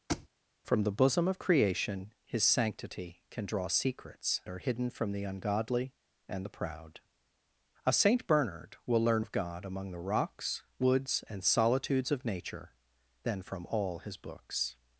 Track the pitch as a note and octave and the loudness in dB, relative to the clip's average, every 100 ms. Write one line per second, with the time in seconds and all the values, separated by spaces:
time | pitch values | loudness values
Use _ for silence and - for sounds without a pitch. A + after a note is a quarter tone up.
0 | _ - - _ _ _ - A2 G#2 G2+ | _ -6 -6 _ _ _ 0 2 2 4
1 | C3+ F3 E3+ F#3 - D#3+ G#2 F2+ - F#2+ | 4 4 0 0 2 6 6 2 -2 -4
2 | G2+ _ _ A2+ - - A2 - - - | -8 _ _ 0 2 2 0 -2 -10 -8
3 | F2+ - _ - G2 G2+ F#2 - C3+ - | -8 -10 _ -6 -2 -2 0 0 0 -2
4 | D#2 - - - - F#2 - A#2+ B2 - | -14 -8 -6 -4 -6 -4 -2 0 -2 -2
5 | G#2+ G2+ G2 F#2+ G#2 G#2 A2+ B2 C3 _ | -2 -2 -4 -2 0 0 0 -2 -2 _
6 | _ _ - F#2+ F#2+ - E2+ D#2 D#2+ - | _ _ -8 -6 -6 -6 -6 -6 -14 -20
7 | _ _ _ _ _ _ _ _ - - | _ _ _ _ _ _ _ _ 0 4
8 | G3 A#3+ - D3+ A#2+ E2 E2+ - - A#2 | 4 4 4 2 2 -4 -14 -14 2 4
9 | A#2 A2+ G#2+ A2+ F2 F2 F#2+ F#2+ G2 F2 | 6 2 0 -2 -2 -4 -6 -6 -6 -6
10 | F2+ G#2+ D#3+ - - - _ _ B2+ C3+ | 0 0 0 -6 -8 -8 _ _ 4 4
11 | C3+ - - G2 - - A2+ C3 - C3+ | 0 -6 -6 -4 0 4 4 2 2 -2
12 | B2+ C3+ A#2+ F#2 - E2+ E2 _ _ _ | 0 -2 -2 -4 -6 -10 -14 _ _ _
13 | _ _ A#2+ G2 - F2+ F2+ A2 G2 E2+ | _ _ -4 -4 -4 -8 -2 -2 0 -4
14 | - F#2 F2+ D#2 _ - - - _ | -8 -10 -12 -12 _ -6 -6 -8 _